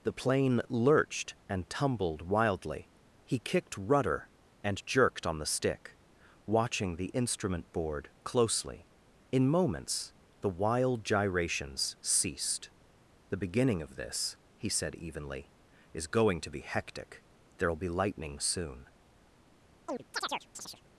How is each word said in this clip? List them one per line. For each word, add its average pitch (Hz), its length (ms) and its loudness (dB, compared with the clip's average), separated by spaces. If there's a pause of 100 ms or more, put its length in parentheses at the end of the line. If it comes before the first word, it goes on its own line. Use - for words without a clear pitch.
The 107 100 -2
plane 131 540 4
lurched 123 680 4 (120)
and 92 220 -2
tumbled 98 540 0
wildly. 95 680 2 (320)
He - 140 -2
kicked - 400 -2
rudder 101 540 0 (320)
and 101 220 -2
jerked - 400 4
on 80 140 0
the 76 60 -4
stick, - 520 -2 (480)
watching 104 500 0
the 90 120 -6
instrument 104 640 -2
board 78 360 -4 (140)
closely. - 640 0 (420)
In 131 200 4
moments 139 640 0 (280)
the 101 80 2
wild 113 540 2
gyrations 87 960 0
ceased. - 720 -2 (560)
"The 95 160 -4
beginning 101 380 2
of 69 140 -12
this," - 420 -6 (180)
he 104 140 -6
said - 260 -2
evenly, 71 560 -8 (400)
"is 80 160 -8
going 107 340 4
to - 80 -10
be 71 120 -10
hectic. - 640 -8 (320)
There'll 85 180 2
be 87 140 -4
lightning 85 500 -2
soon." 67 500 -4 (2000)